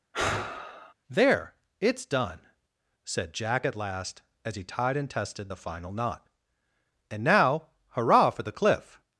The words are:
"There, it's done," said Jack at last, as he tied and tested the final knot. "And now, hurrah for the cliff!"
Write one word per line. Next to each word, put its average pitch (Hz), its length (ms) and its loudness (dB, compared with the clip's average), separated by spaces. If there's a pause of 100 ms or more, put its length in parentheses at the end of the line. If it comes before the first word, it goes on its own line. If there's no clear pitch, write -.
(1080)
"There, 147 460 2 (260)
it's 240 240 0
done," 107 360 -2 (640)
said 85 280 -6
Jack 120 360 -2
at 131 100 -2
last, 95 460 -8 (240)
as 110 100 -6
he 95 80 -8
tied 127 320 -2
and 143 140 -4
tested 101 400 -6
the 92 100 -10
final 85 360 -10
knot. 110 360 -6 (800)
"And 107 140 -8
now, 160 480 4 (220)
hurrah 147 360 6
for - 140 -4
the 104 100 -6
cliff!" - 480 0 (200)